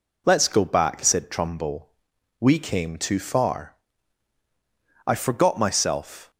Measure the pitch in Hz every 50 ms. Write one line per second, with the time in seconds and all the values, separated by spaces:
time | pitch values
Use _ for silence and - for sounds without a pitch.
0 | _ _ _ _ _ 175 190 - - - - 110 95 82 - 90 82 80 - -
1 | - - - 90 - - - - 85 82 85 80 80 76 71 73 - _ _ _
2 | _ _ _ _ _ _ _ _ 117 127 156 160 151 - 104 95 82 82 82 80
3 | - - 101 95 - - - 131 123 95 67 - 73 - _ _ _ _ _ _
4 | _ _ _ _ _ _ _ _ _ _ _ _ _ _ _ _ _ _ _ _
5 | _ - 120 - - - 120 - 175 185 - 107 107 98 - - - - 73 73
6 | - - - - - _ _